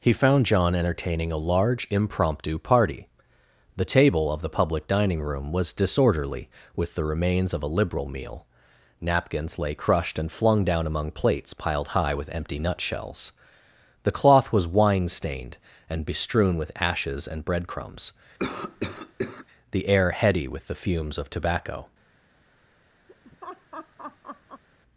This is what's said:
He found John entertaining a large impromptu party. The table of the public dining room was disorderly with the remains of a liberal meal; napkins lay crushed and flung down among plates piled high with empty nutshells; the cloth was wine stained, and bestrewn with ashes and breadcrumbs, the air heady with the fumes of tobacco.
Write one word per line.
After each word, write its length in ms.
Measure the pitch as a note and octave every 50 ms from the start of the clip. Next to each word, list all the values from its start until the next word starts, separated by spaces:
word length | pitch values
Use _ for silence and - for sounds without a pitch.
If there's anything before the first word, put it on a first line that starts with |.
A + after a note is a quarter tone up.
He 120 | - B2 A2
found 340 | - C#3+ C3+ C#3 C#3+ A#2+
John 260 | - G#2+ F#2 F2 F2 F2+
entertaining 580 | F2 E2+ F2 E2 - - F#2 E2 D#2+ E2 E2
a 60 | D#2+
large 480 | D#2 D#2+ E2+ F2+ F#2 G2+ A#2+ B2+ A#2+ - _
impromptu 640 | G2+ G2 G#2 G2+ - - F2+ D#2+ D#2 - - D#2+ D#2+
party. 480 | D#2 - - B2+ B2 A2 D#2+ C#2 - - _ _ _ _ _ _ _ _ _ _ _ _ _ _
The 100 | F#2+ F#2
table 460 | - - C3 D3 C#3+ F#2 D#2+ D#2 D2
of 100 | D2+ D#2
the 80 | F2 E2+
public 400 | - - F#2 D#2 D#2+ D#2 - -
dining 340 | G2 G2+ G#2 G2 E2+ D#2
room 300 | D2+ D2 C#2+ C#2 C#2 D2
was 220 | D#2+ F2+ F2+ - -
disorderly 720 | - G2+ F2+ - - C3+ A#2+ F2 D#2 C#2+ C#2 B1+ B1+ - _ _ - - - _
with 200 | - E2+ - -
the 100 | E2+ D#2
remains 480 | D2+ D#2 E2 F2 F2+ F2+ F#2 F#2 F2+
of 100 | F2+ D#2
a 80 | C#2+ D2
liberal 380 | D#2 G2 G#2 F2 - D2+ C#2 C#2
meal; 380 | C#2 C2+ - - A1+ - - _ _ _ _ _ _ _ _ _ _ _
napkins 560 | E2 E2+ E2+ F2 - - - D2+ D#2 D#2+ - -
lay 160 | D#2 D2 D2
crushed 440 | - - - F#2+ E2+ E2 - - -
and 140 | D#2+ E2+
flung 320 | - - A2+ A2+ A2 G#2+ F#2+
down 220 | F2+ E2+ E2 D#2+
among 240 | D#2 D#2 D2+ D2+ D2+
plates 420 | - - - A#2 E2 C#2+ - -
piled 360 | - - - E2 D2+ D2 D2 -
high 260 | - F#2+ E2 D2 D2
with 200 | C#2+ D2 - -
empty 240 | E2 D2+ - - D2
nutshells; 760 | D#2 F2 F2+ - - - - - - G1+ - - - - _ _ _ _ _ _ _ _ _ _ _ _ _ _ _
the 80 | G2+
cloth 420 | - - - C#3 C#3 C3 - - -
was 120 | G#2 F2
wine 420 | E2+ E2+ G#2 G#2+ G#2 G2 F#2+ F2+ E2+
stained, 500 | - - - D#2+ C#2 C2+ B1 - - _ _ - - _ _ _
and 160 | D#2+ E2 D#2
bestrewn 500 | - - - - - - A#2 G2+ F#2+ F2
with 160 | D#2+ D2+ - -
ashes 520 | - F2 F2 E2+ - - - C#2+ C#2+ - -
and 160 | - D#2+ D#2
breadcrumbs, 720 | - F2+ F2 F2 - - - B1+ - - - - - _ _ _ _ - _ - - - - - - - _ - - - - - - _ _ - - - - - _ _ _ _ _
the 160 | - F#2+ -
air 240 | G2 G2+ G2 F#2 F2
heady 360 | F2 - - G#2 F#2+ F2 C#2+
with 220 | B1+ B1+ C#2 - -
the 60 | -
fumes 420 | - - G2+ F2 E2 D#2 D2+ -
of 120 | - C#2+ -
tobacco. 600 | - E2+ D#2 E2+ F2 - - - C#2 B1 - _ _ _ _ _ _ _ _ _ _ _ _ _ _ _ _ _ _ _ _ _ _ _ _ _ - _ _ B3 - _ - E4+ F#4+ _ _ _ - D#4+ D#4+ _ _ - - D4+ _ _ _ - C#4 _ _ _ - C#4+ _ _ _ _ _ _ _